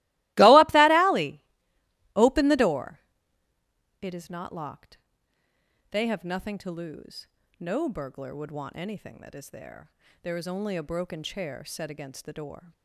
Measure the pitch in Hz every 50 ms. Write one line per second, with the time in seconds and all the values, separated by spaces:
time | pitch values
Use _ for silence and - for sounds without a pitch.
0 | _ _ _ _ _ _ _ - 196 220 269 302 311 311 - 302 294 311 320 330
1 | 359 392 339 208 151 135 - - _ _ _ _ _ _ _ _ _ _ _ _
2 | _ _ _ 202 220 262 - - 285 285 - 269 247 180 147 127 120 - - _
3 | _ _ _ _ _ _ _ _ _ _ _ _ _ _ _ _ _ _ _ _
4 | - 190 175 175 165 - 175 170 185 - - 175 151 139 - _ _ _ - _
5 | _ _ _ _ _ _ _ _ _ _ _ _ _ _ _ _ _ _ - 208
6 | 233 233 220 175 - 175 180 185 - 214 208 185 - 185 170 165 170 160 147 -
7 | - - - - - _ _ _ _ _ _ _ 170 170 196 285 339 302 190 156
8 | 139 131 - - 135 127 139 147 151 151 151 147 139 - - - 170 208 214 -
9 | _ - - - - - - 143 139 - - 110 82 62 - - 151 _ _ _
10 | _ _ _ _ _ 175 170 175 165 180 180 190 208 214 190 170 151 143 165 170
11 | 180 - 180 160 151 - - 208 180 147 131 123 147 - - - 160 151 147 143
12 | 143 135 131 - - - 151 - 151 143 - - 180 170 _ _